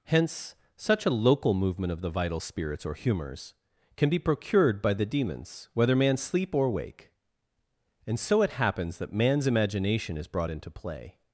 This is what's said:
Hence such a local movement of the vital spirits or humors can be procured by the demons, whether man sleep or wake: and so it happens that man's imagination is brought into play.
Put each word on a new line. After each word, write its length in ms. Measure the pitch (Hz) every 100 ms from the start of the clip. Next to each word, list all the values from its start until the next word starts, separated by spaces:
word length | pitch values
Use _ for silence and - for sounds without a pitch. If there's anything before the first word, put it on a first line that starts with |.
Hence 500 | - 160 165 - - - _
such 300 | _ - 214
a 60 | -
local 420 | 117 113 143 127
movement 400 | 95 95 90 90
of 80 | 82
the 80 | 90
vital 300 | 82 87 82
spirits 460 | - - 78 76
or 80 | -
humors 600 | 76 131 95 69 65 - _ _ _ _
can 140 | - 147
be 100 | 170
procured 600 | - - - 202 151 101
by 120 | 104
the 120 | 101
demons, 640 | 104 143 113 64 - - -
whether 220 | 117 120
man 220 | 131 135 131
sleep 360 | - 180 185
or 160 | 147 135
wake: 440 | 95 65 - - _ _ _ _ _ _ _ _ _
and 140 | - 117
so 220 | - 208
it 100 | 202
happens 460 | - 113 95 85 85
that 160 | 90
man's 340 | 101 123 143 135
imagination 680 | 117 104 101 98 110 - 80
is 100 | -
brought 240 | 90 82
into 220 | 78 -
play. 480 | - 90 71 60 _ _